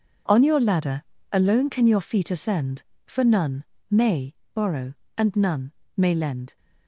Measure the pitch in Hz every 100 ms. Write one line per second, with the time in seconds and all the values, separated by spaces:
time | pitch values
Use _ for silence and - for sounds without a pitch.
0 | _ _ - 214 294 302 226 175 143 139
1 | _ - - 190 190 226 277 - 233 214
2 | - 214 180 175 - 180 135 131 _ _
3 | _ - 247 214 151 135 - - _ 208
4 | 240 156 131 _ _ - 208 143 127 -
5 | - - 220 202 196 147 131 _ - -
6 | 180 165 151 123 127 _ _ _